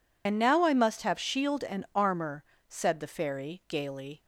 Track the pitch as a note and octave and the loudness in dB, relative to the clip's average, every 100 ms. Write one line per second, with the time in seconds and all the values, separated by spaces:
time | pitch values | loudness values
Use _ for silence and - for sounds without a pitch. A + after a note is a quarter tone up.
0 | _ _ G3+ G#3 A#3+ D#4 F4 C4 A3+ - | _ _ -2 2 4 6 6 6 4 2
1 | G#3+ E3+ - C4+ C#4+ C#4+ - G3 - G3+ | -2 -2 -2 -2 0 -2 -4 -8 -4 0
2 | G3+ F3+ D#3 C#3+ _ _ _ - F#3+ D#3 | 2 0 -4 -8 _ _ _ -2 -2 -2
3 | D3+ - D3 C#3 C#3 F3+ _ D3+ C#3+ C3+ | -6 -4 -4 -4 -8 -10 _ -4 -4 -8
4 | C3+ D3+ | -12 -14